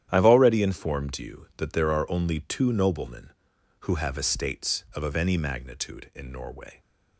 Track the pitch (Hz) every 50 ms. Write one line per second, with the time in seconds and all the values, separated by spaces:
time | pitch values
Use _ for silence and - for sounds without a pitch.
0 | _ - 95 95 92 110 120 131 135 120 113 107 101 95 92 - - 82 73 69
1 | 71 69 67 - 60 53 50 - - _ _ - 78 71 - 82 80 78 78 78
2 | 73 - 87 87 85 82 80 76 - _ - - 131 123 117 101 95 98 85 76
3 | 65 60 58 55 - - _ _ _ _ _ _ _ _ _ _ - - 90 73
4 | 78 71 65 67 69 - - - 73 71 - _ - - - - - - - 73
5 | 76 76 73 82 85 92 92 85 76 71 65 60 64 62 60 - - - 58 60
6 | - - _ - 69 65 64 62 62 62 65 65 58 - - _ _ _ _ _
7 | _ _ _